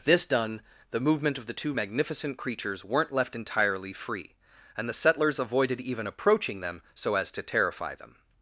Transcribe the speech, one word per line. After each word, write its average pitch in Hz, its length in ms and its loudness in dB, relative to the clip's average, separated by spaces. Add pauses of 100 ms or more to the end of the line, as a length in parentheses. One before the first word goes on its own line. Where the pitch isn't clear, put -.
This 170 220 6
done, 110 360 0 (300)
the 117 80 0
movement 143 380 2
of 120 80 -10
the 110 80 -8
two 147 220 -4
magnificent 123 640 -2
creatures 101 480 -6
weren't 131 280 0
left 131 240 0
entirely 98 580 0
free, - 420 -8 (400)
and 117 120 -4
the 117 60 -4
settlers 151 460 4
avoided 123 420 2
even 117 240 -4
approaching 107 540 2
them 87 220 -8 (120)
so 107 220 0
as 95 160 0
to 101 100 -6
terrify 87 540 0
them. - 220 -20 (240)